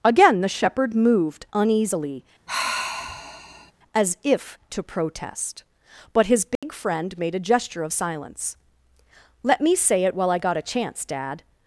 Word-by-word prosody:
Again 235 - +8
the 195 - +1
shepherd 255 +4 0
moved 220 -10 +3
uneasily, 205 - 0 1.7
as 200 -5 +2
if 275 -2 0
to 200 - -5
protest, 160 -3 -6 0.5
but 225 -1 +6
his 240 -3 +4
big 280 - -8
friend 175 +3 -4
made 170 +1 -3
a - - -1
gesture 230 -3 0
of 155 +1 -4
silence; 165 -4 -4 0.9
"Let 265 +2 +3
me 330 +4 +4
say 190 - +4
it 185 - +1
while 185 -1 +1
I 175 - +2
got 175 -2 -1
a 155 - -3
chance, 240 +3 -4
Dad." 135 +3 -7
190 Hz, 145 wpm, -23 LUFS, 170-235 Hz, 1.7 s, Again